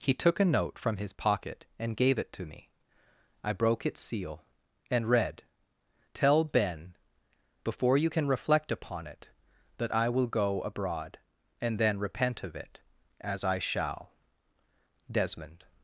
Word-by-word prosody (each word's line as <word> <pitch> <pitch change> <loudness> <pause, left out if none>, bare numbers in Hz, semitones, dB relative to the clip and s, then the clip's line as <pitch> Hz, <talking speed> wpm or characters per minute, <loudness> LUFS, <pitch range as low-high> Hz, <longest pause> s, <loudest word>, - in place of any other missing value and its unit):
He 135 - +3
took 170 +5 +3
a 200 - +6
note 165 -8 +1
from 115 -3 -2
his 100 0 -5
pocket 105 0 -2
and 115 -1 -4
gave 130 -1 +4
it - - -4
to 90 - -6
me. 75 - -16 0.7
I 105 - -1
broke 115 +2 +1
its - - +1
seal, - - 0 0.4
and 115 -2 +1
read: 120 -2 +2 0.7
"Tell 145 +3 +5
Ben, 90 - -1 0.7
before 125 +2 +2
you 160 +3 +3
can 160 -2 0
reflect 150 +3 +2
upon - - -6
it, - - -16 0.5
that 115 - -3
I 115 +1 +3
will 125 +1 +2
go 100 -4 0
abroad, - - -5 0.4
and 115 -2 -1
then 105 -3 +3
repent 115 +5 -2
of 90 -5 -8
it, - - -12 0.4
as 100 -1 -1
I 95 -1 +1
shall. - - -2 1.0
Desmond." 80 +1 +1
115 Hz, 150 wpm, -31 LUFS, 100-130 Hz, 1.0 s, a